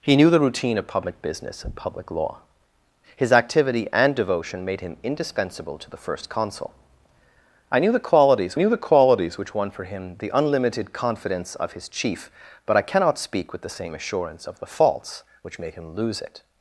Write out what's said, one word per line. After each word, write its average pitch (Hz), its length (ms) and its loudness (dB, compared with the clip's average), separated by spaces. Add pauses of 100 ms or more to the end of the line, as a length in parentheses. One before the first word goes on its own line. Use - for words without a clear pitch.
He 143 120 6
knew 151 160 8
the 165 80 6
routine 123 400 0
of - 80 -6
public 90 340 -6
business - 420 -8
and - 120 -8
public - 340 -10
law. 80 300 -6 (760)
His 120 160 2
activity 123 640 4
and 135 220 4
devotion 92 500 -2
made 95 160 -4
him 87 220 -10
indispensable 101 720 -6
to - 140 -18
the - 120 -18
First - 240 -8
Consul. - 460 -6 (960)
I 123 60 2
knew 180 140 4
the - 180 -2
qualities 139 480 6
knew 180 140 2
the 226 200 -2
qualities 127 500 6
which - 160 -10
won 101 160 -2
for 98 140 -10
him 92 340 -10
the 107 160 -8
unlimited 127 580 0
confidence 98 600 -6
of - 200 -6
his - 140 -14
chief, - 440 -6 (340)
but 107 100 2
I 104 60 6
cannot 185 380 0
speak - 320 -6
with - 100 -10
the 87 80 -10
same 85 240 -10
assurance 80 540 -8
of - 100 -14
the - 80 -12
faults - 560 0 (200)
which - 180 -14
made 82 160 -10
him 82 180 -14
lose 107 260 -4
it. - 220 -16 (200)